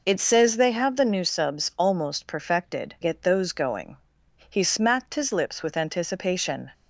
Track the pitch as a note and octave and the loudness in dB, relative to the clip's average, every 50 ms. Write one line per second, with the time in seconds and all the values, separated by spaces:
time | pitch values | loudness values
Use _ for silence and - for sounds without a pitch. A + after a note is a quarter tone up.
0 | _ G3 G3 - - - A#3 A#3 A#3 A#3 A3+ A3+ B3+ B3 A3 A3+ B3+ C4+ C4 C4+ | _ 0 0 0 2 4 6 6 6 4 4 4 2 2 4 2 0 0 2 2
1 | C#4 A3+ G3+ F#3+ F3 - - - D#3 C#3+ C#3+ D3 - - _ - F3 G3 G3 F3 | 2 2 2 0 0 -2 0 0 -2 -2 -2 -4 -6 -6 _ 2 2 2 2 2
2 | D3+ C#3+ D3 - - - - D3+ - - F3 F3 F3 _ - C3 - - - _ | -2 -4 -4 -8 -8 -8 -8 -8 -2 -2 -2 -2 -2 _ -8 -8 -8 -10 -12 _
3 | - E3 E3 _ - F3+ F#3 F#3+ F#3 E3+ - - D3 B2+ A2 F#2+ C#2+ - - _ | -4 -4 -4 _ 2 2 2 2 0 -2 -2 -2 -2 -2 -2 -6 -8 -12 -18 _
4 | _ _ _ _ _ _ _ _ _ _ - G3 F#3 - - - A3 A#3 B3 C4 | _ _ _ _ _ _ _ _ _ _ -2 0 0 0 0 2 2 2 2 0
5 | B3+ _ - D4+ C#4+ A#3+ A3 F3 C#3+ - - - - D#3 - E3 D#3+ D#3 - F3+ | -2 _ -6 -4 -4 -2 0 -2 -2 -2 -4 -6 -8 -4 -2 -2 -4 -2 -4 -6
6 | E3+ - F#3+ F#3 - F#3 F3+ F3+ - - C#3 B2+ C3 C3+ - _ _ | -4 -4 -6 -4 -2 -2 -2 -2 -2 -4 -4 -6 -8 -14 -18 _ _